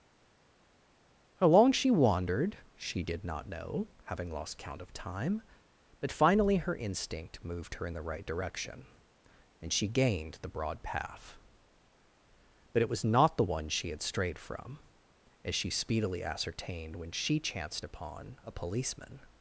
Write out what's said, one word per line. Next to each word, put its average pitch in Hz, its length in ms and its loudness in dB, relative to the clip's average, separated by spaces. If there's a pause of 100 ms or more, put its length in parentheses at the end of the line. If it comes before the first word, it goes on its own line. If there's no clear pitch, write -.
(1400)
How 185 100 6
long 220 240 10
she 262 180 4
wandered 110 680 4 (180)
she - 260 -4
did 82 220 -2
not 78 240 -6
know, 85 400 -4 (160)
having 87 260 -6
lost 78 280 -6
count - 220 -10
of - 140 -14
time, 123 480 -2 (580)
but 139 120 -2
finally 196 460 6
her 175 180 0
instinct - 680 -6
moved 85 320 -6
her 90 120 -6
in 82 60 -6
the 78 80 -6
right 78 220 -6
direction, 92 600 -6 (760)
and 82 120 -6
she - 160 0
gained 107 520 0
the - 80 -10
broad 78 360 -6
path. - 520 -8 (1400)
But 117 120 4
it 110 60 -2
was 113 140 -2
not 123 320 6
the 120 80 4
one 80 280 0
she - 200 -4
had 76 120 -8
strayed 90 360 -2
from, - 420 -12 (640)
as 90 120 -4
she - 140 -2
speedily 98 520 0
ascertained 82 760 -6
when 85 140 -8
she - 280 0
chanced 87 460 -6
upon - 600 -10
a - 100 -12
policeman. 113 680 -6 (220)